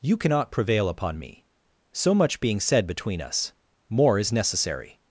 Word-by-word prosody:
"You 205 Hz, +11 st, +2 dB
cannot 145 Hz, -, 0 dB
prevail 105 Hz, -5 st, +1 dB
upon 85 Hz, -2 st, -6 dB
me. -, -, -17 dB, 0.5 s
So 185 Hz, +2 st, +2 dB
much 180 Hz, -7 st, +2 dB
being 110 Hz, -5 st, -1 dB
said 95 Hz, -, +2 dB
between -, -, -6 dB
us, -, -, -3 dB, 0.3 s
more 135 Hz, -1 st, +4 dB
is 105 Hz, +2 st, 0 dB
necessary. 110 Hz, -3 st, -1 dB
115 Hz, 165 wpm, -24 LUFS, 100-145 Hz, 0.5 s, more